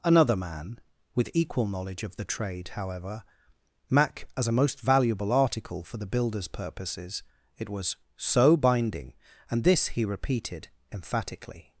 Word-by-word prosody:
Another 165 -8 +7
man, 90 +4 -8 0.3
with 120 - +1
equal 155 -9 +1
knowledge 95 -1 -6
of 105 -4 -8
the 105 - -7
trade, 90 -4 -5
however," 95 +2 -7 0.7
mac" 145 +1 +3
as 130 -3 0
a 115 +1 +2
most 140 +1 +2
valuable 120 -6 +3
article 115 -9 +1
for 115 - -10
the 105 -2 -7
builder's 110 -4 -1
purposes, 90 +2 -7 0.4
it - - -6
was" 95 -4 -2 0.2
so 145 +7 +6
binding" 115 - +1 0.4
and 115 -1 0
this 180 -3 +5
he 115 - -1
repeated 105 +4 -4 0.2
emphatically. 100 -4 -6
110 Hz, 140 wpm, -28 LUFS, 95-125 Hz, 0.7 s, Another